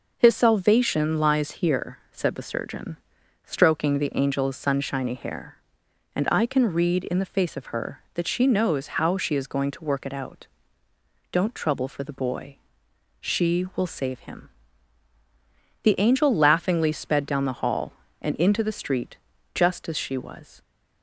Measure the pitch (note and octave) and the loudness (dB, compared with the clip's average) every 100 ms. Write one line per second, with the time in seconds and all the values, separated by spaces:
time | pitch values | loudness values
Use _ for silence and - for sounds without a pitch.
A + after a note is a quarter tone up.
0 | _ _ A#3 - A#3 G#3+ G3 A3+ B3 D#3 | _ _ 4 6 4 4 4 4 2 0
1 | D#3 D#3 D3+ D3+ D3 - E3 C3 - C3 | 0 2 2 2 -2 -2 0 0 -2 -14
2 | _ - B2 - - G1+ - - - D#3+ | _ -4 -2 -2 -8 -8 -6 -8 -10 -12
3 | _ _ _ _ _ - E3 D#3+ D3 C#3+ | _ _ _ _ _ 4 4 4 0 0
4 | C#3+ - C#3 C#3 C3+ C3 - C#3 - C3+ | 0 0 0 0 -2 -2 0 0 -2 -4
5 | B2+ B2+ G2 D2+ - - _ _ _ _ | -4 -6 -8 -8 -12 -20 _ _ _ _
6 | _ - D3 F3 A#3 C4 A#3 E3 F3 F3+ | _ -4 0 0 2 2 2 2 2 0
7 | - F3+ F#3+ - F3 - - A#2 - C#3+ | 0 -2 -2 -2 -2 -4 -6 -6 -6 -10
8 | _ - F3 - C4+ G#3 A3 C#3+ - - | _ -6 -6 0 2 4 2 0 -2 -2
9 | E3 F#3+ - C#3+ C3+ C#3+ C#3 - D3+ C#3 | 0 0 -2 -2 0 -2 -2 -4 -4 -4
10 | C3+ C#3 C3 - - _ _ _ _ _ | -4 -8 -8 -12 -20 _ _ _ _ _
11 | _ _ _ F3 G#3+ - - C#3+ C3 - | _ _ _ 0 0 -2 -2 -2 -4 -6
12 | C3+ - B2+ C#3 D3 C#3 _ _ _ _ | -10 -4 -4 -4 -8 -18 _ _ _ _
13 | _ _ - - E3+ F3 F3+ - F#3 - | _ _ -8 -2 0 0 -2 -4 -6 -4
14 | C3 B2+ - - C#3 _ _ _ _ _ | -6 -6 -12 -16 -18 _ _ _ _ _
15 | _ _ _ _ _ _ _ _ G#3+ G3 | _ _ _ _ _ _ _ _ 2 4
16 | G#3+ C4 D4 F#3 D3 E3 - E3+ D#3 D#3+ | 2 4 2 4 4 4 2 0 0 -2
17 | - D3 C#3+ C#3 C#3 B2 B2 G#2+ - _ | -2 -2 0 -2 -2 -2 -2 -2 -6 _
18 | _ _ D3+ - F3+ G#3 G#3+ - - B2+ | _ _ -6 0 2 2 -2 -6 -4 -4
19 | - - _ _ _ - F3+ - - D#3 | -4 -14 _ _ _ 0 0 2 -8 -8
20 | - C3 - - D3+ - _ _ _ _ | -4 -6 -6 -16 -18 -20 _ _ _ _